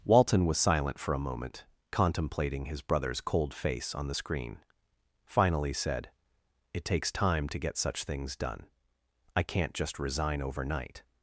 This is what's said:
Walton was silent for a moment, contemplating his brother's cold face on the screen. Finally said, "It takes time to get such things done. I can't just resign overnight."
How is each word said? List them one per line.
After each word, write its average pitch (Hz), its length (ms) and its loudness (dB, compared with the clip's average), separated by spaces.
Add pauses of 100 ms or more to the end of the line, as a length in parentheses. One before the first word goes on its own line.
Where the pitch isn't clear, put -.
Walton 110 420 8
was 78 120 2
silent 73 400 2
for - 160 -2
a 69 60 0
moment, 64 460 -6 (260)
contemplating 73 720 0
his 71 160 -8
brother's 65 400 -2
cold 76 320 0
face 64 400 -4
on 71 140 -4
the 69 80 -4
screen. 60 460 -6 (680)
Finally 80 480 2
said, 67 380 -4 (640)
"It - 120 -6
takes - 260 0
time 80 380 0
to 73 100 -6
get - 180 -4
such - 280 -4
things 69 320 -6
done. 55 300 -6 (680)
I 87 80 2
can't 82 320 -2
just - 240 -4
resign 73 420 -2
overnight." 69 600 -4 (200)